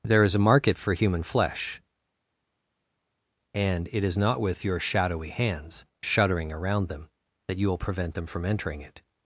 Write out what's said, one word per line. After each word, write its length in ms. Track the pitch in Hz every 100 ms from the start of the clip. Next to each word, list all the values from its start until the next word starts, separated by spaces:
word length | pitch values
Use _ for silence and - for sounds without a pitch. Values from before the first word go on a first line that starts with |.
There 200 | 110 110
is 120 | 101
a 40 | 104
market 380 | 104 135 113 -
for 160 | -
human 300 | 87 107 87
flesh; 600 | 82 123 87 - - - _ _ _ _ _ _ _ _ _ _ _ _ _ _ _ _ _
and 340 | 101 98 87 87
it 120 | 110
is 140 | 98 90
not 220 | 104 123
with 240 | 104 87
your 160 | 98 87
shadowy 500 | - 104 90 82 80
hands, 560 | - 120 82 76 - - _
shuddering 500 | - - 101 87 78
around 360 | 78 92 104 92
them, 220 | 76 78 _ _ _ -
that 100 | 92
you 100 | 101
will 100 | 87
prevent 380 | - 92 87 90
them 100 | 82
from 180 | 87
entering 380 | 90 104 85 73
it! 200 | 71 - _ _